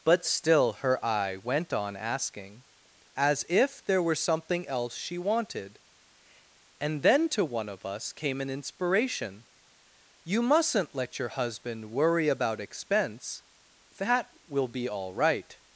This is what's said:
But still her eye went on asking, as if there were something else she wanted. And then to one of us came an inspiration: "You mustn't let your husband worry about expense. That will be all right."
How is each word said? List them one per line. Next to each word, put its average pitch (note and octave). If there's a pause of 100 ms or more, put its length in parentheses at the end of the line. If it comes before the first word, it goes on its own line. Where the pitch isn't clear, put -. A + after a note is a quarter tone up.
But F3
still C#3+
her B2+
eye G2+
went B2+
on G2+
asking, G#2+ (520)
as C#3+
if A3
there F#3+
were E3
something E3+
else B2
she -
wanted. F3 (1000)
And D3+
then C#4+
to G3
one A#2
of G2
us G2+
came C3+
an C3+
inspiration: C#3+ (800)
"You G3
mustn't B3
let B2+
your A#2+
husband A2+
worry D#3+
about B2
expense. B2 (540)
That A#3 (160)
will C#3
be A#2+
all F#2+
right." B2 (160)